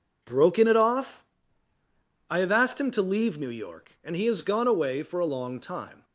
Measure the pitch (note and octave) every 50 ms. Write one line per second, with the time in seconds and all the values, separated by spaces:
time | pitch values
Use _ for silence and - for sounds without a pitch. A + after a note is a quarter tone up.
0 | _ _ _ _ _ - A#2+ C3 D3+ F3+ F3+ A3 A3 A3+ A3 A3+ A3 A3+ A#3+ C4
1 | C4 - - - _ _ _ _ _ _ _ _ _ _ _ _ _ _ _ _
2 | _ _ _ _ _ _ E3 F3+ F#3+ F3+ G#3 A3+ B3+ B3 - - C#4+ C4 - A3
3 | F#3+ F#3 G3 G#3+ A3+ A#3 D#3+ D3 C#3+ B2+ A#2 A2+ G#2 F2+ E2 D#2+ _ - _ _
4 | _ D3+ E3+ F3 G#3+ A#3 A3+ E3+ D3+ - G3+ A3 A#3+ B3 A3+ E3+ D3 C3+ B2+ C#3+
5 | D3 - - F3 F3 D#3+ C#3 C3 B2 B2 B2+ B2 - - F3+ D3+ G#2 F#2 - -
6 | _ _